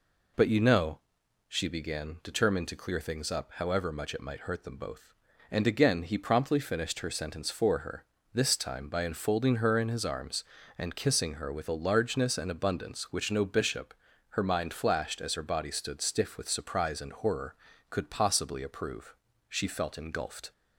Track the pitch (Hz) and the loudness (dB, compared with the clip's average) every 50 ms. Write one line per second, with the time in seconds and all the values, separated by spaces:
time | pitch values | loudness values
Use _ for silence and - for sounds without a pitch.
0 | _ _ _ _ _ _ _ - 113 92 110 107 110 123 123 98 82 78 76 - | _ _ _ _ _ _ _ 4 6 6 6 6 8 8 8 6 4 2 -4 -8
1 | _ _ _ _ _ _ _ _ _ _ - - - 80 82 82 73 80 78 76 | _ _ _ _ _ _ _ _ _ _ -4 -2 -2 -2 -2 -4 -4 -4 -4 -4
2 | 76 78 80 82 _ - - - 117 107 98 90 87 - 92 - - - 90 80 | -4 -6 -10 -10 _ -8 2 4 4 4 4 2 0 -4 -8 -8 -4 -2 -2 -2
3 | - - 80 78 76 - 85 78 71 - - - 98 90 90 98 90 85 78 73 | -2 -4 -6 -6 -4 -4 -4 -4 -4 -6 -6 -4 -2 0 2 0 0 -2 -4 -4
4 | 73 - - - - 69 71 - - - 90 - _ - 69 67 65 50 - - | -6 -6 -6 -8 -8 -8 -10 -8 -6 -6 -6 -6 _ -14 -10 -8 -8 -8 -10 -12
5 | - - _ _ _ _ _ _ - - - 107 104 117 104 - 147 135 90 85 | -16 -20 _ _ _ _ _ _ -14 -2 0 2 2 2 6 6 6 6 6 2
6 | 82 87 107 98 - - 113 120 131 - 151 143 139 - 92 82 82 - - - | 0 -2 -2 -2 2 4 4 4 4 4 0 0 0 -2 -2 -2 -2 -4 -4 -6
7 | - 85 - - 82 78 78 78 76 - - - 117 107 85 76 - - - - | -6 -6 -6 -4 -6 -6 -8 -6 -8 -8 0 4 4 4 4 4 0 -8 -12 -12
8 | _ _ _ _ _ _ - 113 135 - - - - - 64 65 71 73 - 87 | _ _ _ _ _ _ 0 0 2 2 2 0 0 -6 -6 -8 -8 -4 -2 -2
9 | 87 85 76 - - 107 107 113 123 135 123 113 113 113 110 113 113 113 117 117 | -2 -2 -4 -2 0 2 2 4 4 2 2 4 4 4 4 4 2 0 -2 -2
10 | 107 85 67 65 65 - - - - _ - - - - - - 90 87 - - | -2 -2 -2 -4 -6 -6 -8 -8 -8 _ -20 -20 -20 -16 -8 -6 -6 -6 -6 0
11 | - 139 135 - 90 80 76 76 76 69 71 78 78 - 82 80 80 90 104 113 | 0 2 2 2 0 -2 -4 -6 -6 -6 -6 -6 -4 -4 -4 0 2 4 4 4
12 | 120 120 - 131 127 123 - - 80 90 87 80 - 98 92 - - - - - | 4 4 2 0 2 2 0 -2 -2 -4 -2 2 2 2 2 0 -4 -8 -8 -10
13 | - - - 90 - - 104 104 104 98 - 110 104 - - 65 65 _ - _ | -8 -4 -4 -4 -2 0 2 2 2 4 4 2 2 2 -2 -4 -8 _ -18 _
14 | _ _ _ _ _ _ - - 98 95 90 85 87 82 - - - 113 90 78 | _ _ _ _ _ _ -2 0 2 2 2 2 0 -2 -4 0 2 4 4 4
15 | 76 - - - - - - 85 76 78 85 80 78 73 - - - - 73 - | 0 -4 -6 -6 -4 -4 -4 -4 -2 -2 -2 -2 -2 -4 -6 -6 -6 -6 -6 -4
16 | - - - - 101 - - - - - - - - - - 95 85 80 76 - | -4 0 2 0 0 0 -2 -12 -4 -4 -4 -4 -4 -2 0 0 0 0 -2 -6
17 | 71 69 - - - 110 90 67 67 67 - _ - - - _ _ _ - 104 | -8 -10 -10 -2 0 0 0 0 -4 -10 -12 _ -20 -20 -20 _ _ _ -4 -4
18 | 95 - - - 110 98 - - 76 71 71 67 67 67 - - 87 71 62 55 | -4 -4 0 2 2 4 4 0 -2 -2 -6 -6 -6 -8 -6 -6 -6 -6 -6 -8
19 | - - - _ _ _ _ _ _ _ - - 101 95 - - 90 76 - - | -12 -18 -20 _ _ _ _ _ _ _ -4 -4 -4 -4 -2 -4 -4 -4 -4 -8
20 | 78 80 80 - 62 - - - - - _ _ _ _ _ | -8 -6 -6 -6 -6 -6 -10 -14 -16 -16 _ _ _ _ _